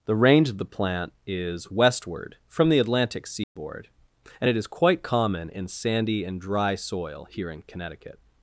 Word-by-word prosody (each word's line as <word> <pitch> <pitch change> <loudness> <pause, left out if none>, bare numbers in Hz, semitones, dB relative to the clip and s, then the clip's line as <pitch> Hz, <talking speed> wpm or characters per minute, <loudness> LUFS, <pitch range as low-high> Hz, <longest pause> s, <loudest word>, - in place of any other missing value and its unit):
The 110 - +2
range 135 +6 +7
of 105 - -8
the - - -5
plant 90 -4 -4
is 90 -3 -6
westward, 120 -5 +1
from 165 0 +3
the 150 -3 +6
Atlantic 120 0 0
seaboard, - - -9 0.5
and 125 - +4
it 125 - +4
is 110 -1 -2
quite 170 0 +2
common 100 -9 -1
in 95 +1 -9
sandy 110 +1 -1
and 90 0 -8
dry 100 +1 -1
soil 90 -2 -7
here 85 - -8
in 80 0 -14
Connecticut. 85 -4 -13
105 Hz, 170 wpm, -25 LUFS, 90-125 Hz, 0.5 s, range